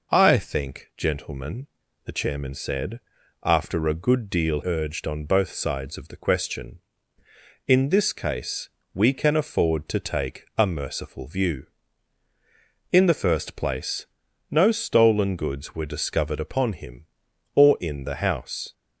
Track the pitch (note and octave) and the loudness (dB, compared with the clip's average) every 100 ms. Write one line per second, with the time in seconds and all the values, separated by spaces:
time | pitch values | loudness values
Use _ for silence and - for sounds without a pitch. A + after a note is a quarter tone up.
0 | _ E3+ F#3+ B2 - D2+ C#2 - - - | _ 4 6 4 2 -4 -4 -10 -20 -2
1 | D#2+ C#2+ - C#2 C2+ A2 C#3 _ _ _ | -2 -2 -6 -8 -6 -8 -12 _ _ _
2 | - - - C#2+ C2+ C2+ - C2+ C#2 A#2+ | -10 -4 -4 -4 -6 -8 -6 -4 -4 -8
3 | _ _ _ _ - E2 - E2+ D#2 D#2+ | _ _ _ _ 2 2 2 0 0 0
4 | B2 B2+ G#2 F2 D#2+ D2+ F2+ E2 D#2 D2+ | 2 0 2 0 2 0 -2 -2 -2 -4
5 | - D#2 D2 F#2+ F#2+ - D#2+ C#2 C2+ - | -6 -6 2 2 2 -4 -4 -4 -6 -10
6 | - - - F2+ - - A#1 - _ _ | -14 -6 0 0 -2 -8 -10 -16 _ _
7 | _ _ _ - - _ - C3 C3+ G3 | _ _ _ -20 -20 _ 2 4 6 2
8 | - - E2 B1+ - - - _ _ - | 0 -4 -4 -4 -6 -10 -12 _ _ 2
9 | A#2 C3+ D3+ D#3 - - E2 D#2+ - G2+ | 2 4 0 0 0 0 2 0 -2 -6
10 | - D2+ C2+ - _ - G#2 D#2+ C2+ - | -4 -4 -4 -8 _ 0 0 0 -6 -8
11 | C#2+ - C2 F2 F#2 C#2 - _ _ _ | -10 -10 -8 -2 -2 -2 -10 _ _ _
12 | _ _ _ _ _ _ _ _ _ F3+ | _ _ _ _ _ _ _ _ _ 4
13 | F#3 - F#2 D#2 - - D2 C2 - - | 4 2 2 0 -2 -6 -4 -4 -6 -10
14 | - _ _ _ _ D3 G3+ A3 - A#2 | -12 _ _ _ _ 2 2 2 0 6
15 | A2+ G#2 G2 F2+ D#2 C#2 - D#2+ D2+ D2 | 6 6 0 0 -2 -4 -8 -8 -6 -6
16 | - E2 D2 D2 - C3 B2 F2+ C2 B1 | -2 -2 -2 -4 -4 -2 -2 -4 -10 -14
17 | - _ _ _ _ - C#3+ - E2 C#2+ | -20 _ _ _ _ 6 6 6 -2 -4
18 | C2+ C#2 G2 C#2+ - - - _ _ _ | -6 -2 -2 -2 -6 -14 -14 _ _ _